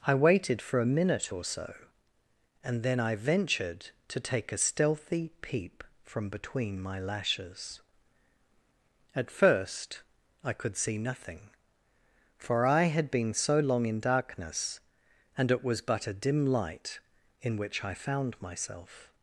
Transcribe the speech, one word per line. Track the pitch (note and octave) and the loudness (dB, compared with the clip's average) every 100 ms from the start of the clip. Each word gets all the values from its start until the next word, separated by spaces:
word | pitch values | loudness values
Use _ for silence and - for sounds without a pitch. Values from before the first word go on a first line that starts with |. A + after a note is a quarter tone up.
I | - | 4
waited | C#3 D#3 F#3+ - A2+ | 6 6 6 2 -2
for | - B2+ | 0 0
a | |
minute | A#2 C#3+ F#3 A#2+ - | 2 2 2 0 -2
or | F#2 | -6
so | F2 - E2+ - - _ _ _ _ _ _ _ | -6 -8 -10 -14 -20 _ _ _ _ _ _ _
and | B2+ A#2+ | -4 0
then | B2 B2+ | 0 0
I | A2+ | 0
ventured | G#2+ A#2+ F#3 F#3 - F2+ E2+ - _ _ | 0 2 2 2 -2 -2 -6 -16 _ _
to | C3+ | -8
take | - B2 - | -2 -4 -2
a | G2+ | -2
stealthy | - - D3+ D3+ - E3+ E3 _ | -2 2 2 2 -2 -4 -4 _
peep | - A#2+ E2+ _ - _ | -6 -6 -6 _ -20 _
from | - A2+ G#2 | -10 -6 -6
between | G2+ - C3+ A2 F#2+ | -6 -6 -4 -4 -4
my | F#2+ F#2+ | -6 -6
lashes. | F#2+ G#2 F#2+ - F2 - - - _ _ _ _ _ _ _ _ _ _ _ _ _ | -6 -4 -4 -4 -6 -12 -14 -14 _ _ _ _ _ _ _ _ _ _ _ _ _
At | C3+ A#2 | -6 -6
first | - G3 G#2+ F#2+ - - - - _ _ _ | 6 6 6 0 -10 -12 -14 -18 _ _ _
I | C3+ | -6
could | G#2+ A#2 - | -4 -4 -2
see | - G#2+ | -4 -2
nothing, | A#2 B2+ - E2+ G#2 _ _ _ _ _ _ _ _ _ | -4 -6 -12 -14 -18 _ _ _ _ _ _ _ _ _
for | - A#2+ | 0 4
I | B2+ D3+ | 6 6
had | F3 D#3 C#3+ | 4 2 2
been | B2+ A2+ | 2 2
so | G#2 - D3 | 0 4 4
long | C#3+ B2 | 4 4
in | A#2 A2 | 2 0
darkness | B2 B2+ - - D#2+ - - - _ _ _ _ _ - | 2 2 0 -10 -8 -6 -6 -8 _ _ _ _ _ -2
and | C3 | 2
it | B2+ | 2
was | B2+ A2+ | 2 -2
but | - G#2+ - | 0 -2 -2
a | |
dim | G2 C3+ D3 | -2 0 2
light | C#3 B2+ E2+ D#2 - - _ _ _ _ | 2 2 0 -6 -12 -14 _ _ _ _
in | B2 G#2+ | -4 -2
which | G#2 - | -4 -4
I | G2 | -6
found | F#2+ - C#3 C3 - | -6 -4 -2 -2 -4
myself. | F2+ F2 - F#2 F2+ - - _ | -10 -8 -10 -10 -16 -20 -20 _